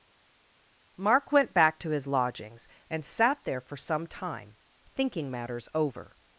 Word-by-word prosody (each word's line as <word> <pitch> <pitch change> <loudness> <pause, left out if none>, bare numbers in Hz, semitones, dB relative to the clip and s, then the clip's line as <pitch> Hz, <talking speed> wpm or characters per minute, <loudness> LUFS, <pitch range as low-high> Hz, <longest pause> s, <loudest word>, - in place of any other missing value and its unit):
Mark 240 +10 +3
went 285 -1 +5
back 160 -2 +5
to 160 - -4
his 145 -2 -2
lodgings, 125 -4 -3 0.2
and 160 -2 -5
sat 235 - +4
there 130 - -4
for 145 +3 -13
some 160 +3 -2
time, 135 - -9 0.3
thinking 215 - -3
matters 120 -1 -7
over. 150 -5 -3
155 Hz, 140 wpm, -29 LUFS, 125-180 Hz, 0.3 s, went